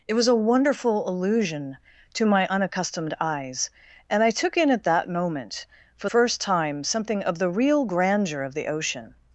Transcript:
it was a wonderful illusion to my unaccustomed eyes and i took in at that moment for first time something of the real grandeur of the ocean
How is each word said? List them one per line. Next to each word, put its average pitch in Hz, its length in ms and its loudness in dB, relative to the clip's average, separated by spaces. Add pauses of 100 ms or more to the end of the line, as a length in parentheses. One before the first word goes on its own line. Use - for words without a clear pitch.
it 214 80 -2
was 226 120 2
a 233 160 4
wonderful 240 640 2
illusion 180 680 -2 (380)
to 226 100 0
my 196 220 4
unaccustomed 185 720 -2
eyes 139 500 -4 (380)
and 214 160 2
i 233 60 6
took 349 260 -2
in 320 140 4
at 240 140 2
that 170 260 2
moment 170 560 -4 (320)
for 208 120 -6
first 233 300 2
time 156 420 0
something 214 400 -4
of 175 160 -2
the 180 120 0
real 277 340 2
grandeur 180 580 0
of 135 140 -6
the 151 100 -4
ocean 147 480 -6 (220)